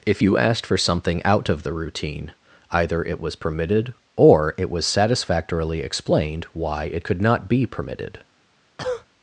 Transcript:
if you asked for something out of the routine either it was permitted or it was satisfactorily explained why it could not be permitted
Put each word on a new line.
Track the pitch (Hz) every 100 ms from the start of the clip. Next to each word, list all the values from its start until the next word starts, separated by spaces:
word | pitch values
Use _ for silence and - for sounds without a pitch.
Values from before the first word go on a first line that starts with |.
if | - 101
you | 98 104
asked | 117 113
for | - 95
something | - 87 - 85
out | 98 104 123
of | 78
the | 73
routine | 82 78 - 78 73 76 - _ - _
either | 85 85 82
it | 78 85
was | 80
permitted | - 82 80 82 107 120 - _
or | - 156 87 76 -
it | 92
was | 87
satisfactorily | - 98 107 120 - 85 - 85 80 80
explained | 67 - - 151 76 78 -
why | 82 78 76
it | 78 85
could | - 90
not | 107 117 95
be | 123 123
permitted | - 65 62 50 - _ _ _ _ _ - 508 466 _ _